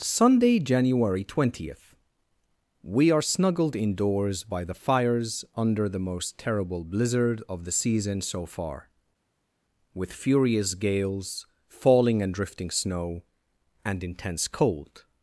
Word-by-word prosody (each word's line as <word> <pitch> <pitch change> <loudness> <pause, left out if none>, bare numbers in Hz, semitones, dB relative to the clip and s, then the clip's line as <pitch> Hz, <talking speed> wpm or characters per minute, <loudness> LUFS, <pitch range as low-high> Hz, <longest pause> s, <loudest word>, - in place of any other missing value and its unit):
Sunday, 240 0 +6
January 125 - +2
twentieth: 110 - -4 0.9
We 140 - +4
are 155 -1 +4
snuggled 175 -3 +1
indoors 100 -2 -1
by 90 -5 -6
the 90 +1 -8
fires 120 -1 0
under 110 -2 0
the 95 -1 -6
most 90 -1 -5
terrible 95 -6 -3
blizzard 120 +5 0
of 90 -3 -10
the 90 - -9
season 100 0 0
so 90 -2 -5
far, - - -10 1.1
with 90 -1 -7
furious 120 -8 +2
gales, 95 0 -3 0.2
falling 120 -5 +4
and 95 -1 -2
drifting 90 -2 -6
snow, 85 -1 -3 0.6
and 95 -3 -4
intense 90 -1 -4
cold. 70 - -2
100 Hz, 120 wpm, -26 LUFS, 90-120 Hz, 1.1 s, Sunday